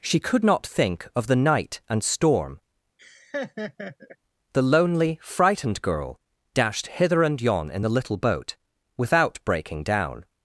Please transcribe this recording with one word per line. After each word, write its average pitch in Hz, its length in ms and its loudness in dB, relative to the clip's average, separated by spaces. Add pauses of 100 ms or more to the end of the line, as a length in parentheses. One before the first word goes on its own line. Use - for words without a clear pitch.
She - 180 0
could 214 260 0
not 208 220 2
think 92 480 -2
of 117 140 -2
the 127 80 4
night 131 540 0
and 110 120 0
storm, 90 600 0 (1900)
the 135 100 2
lonely, 160 600 2
frightened 180 580 0
girl 73 400 -4 (320)
dashed 110 360 -2
hither 175 340 2
and 151 180 0
yon 95 300 0
in 92 120 -4
the 110 80 0
little 113 280 0
boat, 90 400 -2 (400)
without 156 480 0
breaking 80 400 -2
down. 85 400 -2 (200)